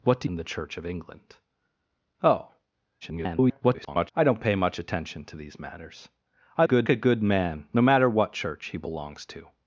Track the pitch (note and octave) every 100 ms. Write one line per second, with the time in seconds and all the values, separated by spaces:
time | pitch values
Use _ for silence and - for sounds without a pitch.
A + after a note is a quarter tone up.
0 | - B2 - E2+ E2 - D2+ - E2+ F2+
1 | - - _ - _ _ _ _ _ _
2 | _ _ E3 A2 - _ _ _ _ _
3 | - E2+ E2 E2+ B2+ - B2 - - E2+
4 | F2 - D3 A2 A2+ G2 F2+ - E2 F2
5 | D#2+ D#2 D2 D#2 D2+ - C#2+ E2 E2 -
6 | - _ _ _ _ - - B2 A#2 A#2+
7 | B2+ A2+ G#2 F#2+ F2+ D#2 - A#2+ B2 C3+
8 | B2+ G#2+ G#2 - F#2+ D2 - E2+ D#2+ D#2+
9 | D2 D2+ - - C#2 _